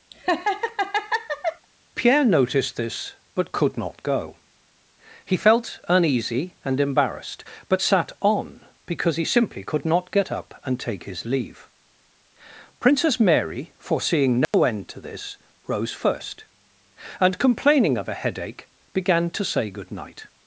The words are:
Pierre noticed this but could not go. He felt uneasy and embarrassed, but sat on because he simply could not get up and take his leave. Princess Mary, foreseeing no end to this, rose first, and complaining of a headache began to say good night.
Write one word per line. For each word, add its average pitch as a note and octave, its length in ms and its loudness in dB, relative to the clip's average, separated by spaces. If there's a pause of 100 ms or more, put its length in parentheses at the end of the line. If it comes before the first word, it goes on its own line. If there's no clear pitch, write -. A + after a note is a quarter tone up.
(1900)
Pierre C#4 300 4
noticed C#3+ 520 2
this - 380 -6 (200)
but F3+ 180 -2
could C3+ 260 0
not F#2 240 -6
go. G#2+ 340 -4 (880)
He F#3 120 0
felt A#3 520 2
uneasy D#3+ 760 2
and C3+ 160 0
embarrassed, C#3 640 -2 (240)
but F#3+ 140 2
sat F3 400 0
on G#2+ 440 -2 (220)
because D#3+ 300 -2
he E3+ 80 -2
simply G3 380 0
could - 220 -4
not E3 260 2
get G3+ 220 2
up - 320 -8
and B2+ 160 -2
take G#2 240 -6
his F#2+ 200 -10
leave. A#2 440 -4 (1120)
Princess C#4+ 400 2
Mary, C3 580 2
foreseeing C3 600 0
no E3 240 0
end G#2+ 240 -4
to G2+ 120 -14
this, E2 360 -12 (300)
rose A2+ 260 -4
first, - 520 -4 (760)
and F#3 180 2
complaining B3 580 4
of G2 120 -4
a G2+ 60 -4
headache F#2 540 -6 (240)
began E3+ 380 2
to F#3+ 140 -4
say A2 260 0
good F#2+ 220 -10
night. D#2+ 340 -12 (200)